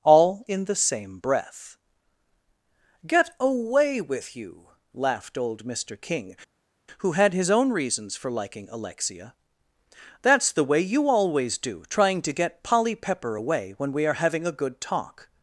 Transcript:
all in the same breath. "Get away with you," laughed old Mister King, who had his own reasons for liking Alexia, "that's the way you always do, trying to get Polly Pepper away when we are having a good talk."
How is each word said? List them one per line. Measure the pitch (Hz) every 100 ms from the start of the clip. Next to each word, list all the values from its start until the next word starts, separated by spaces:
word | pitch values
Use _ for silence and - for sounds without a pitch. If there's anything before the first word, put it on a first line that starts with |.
all | 156 156 175 196 240
in | 196
the | 190
same | 196 - 117 98 95
breath. | 123 131 - - - - _ _ _ _ _ _ _ _ _ _ _ _ 165
"Get | 339 330 _
away | 262 254 226 269 294 262
with | 147 127 - 123
you," | 98 82 87 _ _
laughed | 123 131 113 - -
old | 120 110
Mister | 113 117 - 104
King, | - 165 95 92 - _ _ _ - -
who | 190
had | 165 202
his | 180 180
own | 214 269
reasons | 208 127 110 104 -
for | 135
liking | 117 101 110 98
Alexia, | 113 104 - - 90 104 _ _ _ _ _ _ - - -
"that's | 247 277 -
the | -
way | 139 151
you | 185 262 285
always | 240 190 147 123 -
do, | 123 85 -
trying | - 196 185
to | 156
get | 143 170 _
Polly | - 233 226
Pepper | 220 - 185 120
away | 110 120 151 95 98
when | 143
we | 139 151
are |
having | 147 165 160 170
a |
good | 151 135 123
talk." | - 180 78 - - _